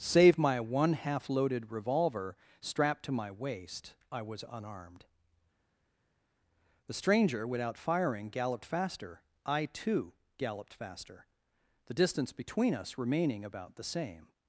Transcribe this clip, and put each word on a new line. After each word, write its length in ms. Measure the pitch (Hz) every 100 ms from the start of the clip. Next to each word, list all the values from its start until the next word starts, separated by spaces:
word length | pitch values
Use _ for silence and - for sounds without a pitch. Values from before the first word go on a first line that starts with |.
Save 320 | - 175 180
my 240 | 160 147 123
one 340 | 113 127 160
half 360 | 151 143 143 -
loaded 420 | 135 135 123 110
revolver, 640 | 113 107 143 170 113 95 - - _
strapped 460 | - - 147 147
to 60 | -
my 180 | 127 104
waist, 640 | 95 135 104 87 - - - _
I 120 | 127
was 200 | 110 107 113
unarmed. 560 | 117 101 92 87 87 - _ _ _ _ _ _ _ _ _ _ _ _ _ _ _ _ _ -
The 60 |
stranger, 520 | - 185 214 202 117
without 320 | 117 123 120 -
firing, 520 | - 175 175 107 107
galloped 360 | 127 127 120
faster. 560 | - 165 185 - 92 85 _ _
I, 200 | - 147
too, 480 | 151 - - 202 87 _ _ -
galloped 360 | 120 101 104
faster, 540 | - 104 87 - 92 - _ _ _ _ _ _
the 60 |
distance 380 | 117 180 - 123
between 420 | - - - 247
us 240 | 120 90 -
remaining 460 | 120 151 160 107
about 320 | 104 98 90
the 80 | -
same. 460 | 90 170 135 80 78 _